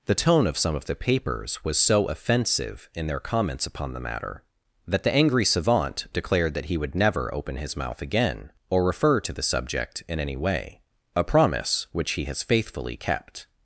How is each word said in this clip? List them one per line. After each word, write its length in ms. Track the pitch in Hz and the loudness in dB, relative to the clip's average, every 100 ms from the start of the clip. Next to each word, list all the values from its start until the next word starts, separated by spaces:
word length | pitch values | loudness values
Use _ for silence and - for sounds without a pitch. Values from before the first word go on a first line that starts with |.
| - | 0
The 80 | |
tone 320 | 101 160 165 95 | 2 4 4 4
of 100 | 71 | 2
some 180 | 85 | 0
of 100 | 73 | -2
the 100 | - | -4
papers 680 | - - 131 - 57 55 - | -4 0 0 -2 -6 -8 -6
was 140 | - - | -4 0
so 300 | - 107 - | 4 4 2
offensive 840 | - - 120 120 - 76 104 - | -2 0 2 2 -2 -2 -8 -12
in 100 | - | -6
their 140 | 78 71 | -4 -4
comments 480 | - 113 95 65 - | -2 0 0 -2 -6
upon 260 | - 69 | -6 -6
the 60 | 62 | -6
matter 440 | 62 57 50 50 _ _ _ _ - | -6 -6 -8 -10 _ _ _ _ -2
that 160 | 95 | 0
the 100 | - | 2
angry 320 | 139 151 123 | 4 4 4
savant 640 | 104 - 92 117 69 - - | 2 2 4 2 0 -6 -6
declared 440 | 90 - 92 82 | -6 0 2 2
that 100 | 73 | -2
he 120 | 78 85 | -2 -2
would 180 | 71 | -2
never 380 | 87 104 80 58 | 2 2 2 -4
open 240 | 71 - 64 | -6 -6 -6
his 200 | 73 - | -6 -6
mouth 240 | 64 58 | -6 -6
again 500 | 71 101 117 55 50 _ _ | -2 0 0 -2 -12 _ _
or 120 | 92 | 2
refer 360 | 90 - 151 123 | 2 2 2 2
to 140 | - | 0
the 100 | 67 | -6
subject 600 | - 64 64 64 58 - - | -2 -2 -2 -4 -4 -10 -6
in 100 | 80 | -4
any 160 | 71 | -4
way 460 | 67 87 80 50 - _ _ _ | -2 -2 -2 -6 -16 _ _ _
a 80 | 90 | -2
promise 600 | 87 151 131 60 - - - | 4 4 4 2 -2 -4 -4
which 220 | - 80 | -4 -2
he 100 | - | -4
has 180 | 71 69 | -4 -6
faithfully 560 | - 113 - - 62 58 | 0 0 0 -8 -8 -6
kept. 500 | - - - - - _ | -4 -4 -6 -18 -18 _